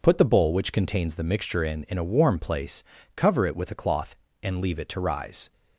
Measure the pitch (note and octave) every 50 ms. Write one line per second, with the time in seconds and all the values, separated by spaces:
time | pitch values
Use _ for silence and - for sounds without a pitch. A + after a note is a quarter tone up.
0 | - E3 F3 - D#3 A2+ A#2+ G2+ E2+ D#2 E2+ F#2+ F#2+ - - - F#2+ - - F#2+
1 | E2+ E2 D#2 - D#2+ E2 G2 G#2+ - - - F2 D#2+ D#2 D#2 D#2 D2 - G2+ F#2
2 | E2+ F2 G#2 C3+ E3 C#3+ G2 D#2+ - - E2 C#2+ C#2+ C#2+ - - - _ - -
3 | - _ _ - E3 G3+ F#3 C#3 F#2+ E2 D#2 F2 F2+ - - - - F#2 D#2 D2
4 | D2 - - _ _ _ _ _ - F#2+ F#2 F2+ F#2 F#2 E2+ D#2 D#2 - - F#2
5 | F2+ F2 D2 C#2+ - G1+ - - - - _ _ _ _ _